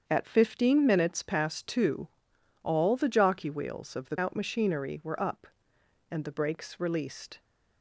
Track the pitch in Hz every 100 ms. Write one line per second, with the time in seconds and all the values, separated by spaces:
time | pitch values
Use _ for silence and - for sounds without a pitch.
0 | _ 156 - 226 220 - 240 285 285 190
1 | 170 - - 170 156 - - 247 190 -
2 | - _ _ _ _ _ - 160 175 254
3 | 277 220 190 175 156 147 135 - - -
4 | 131 151 185 214 202 233 208 151 139 151
5 | 156 - 185 - - _ _ _ _ _
6 | _ 160 147 143 151 160 - - 175 165
7 | 135 - - - _ _ _ _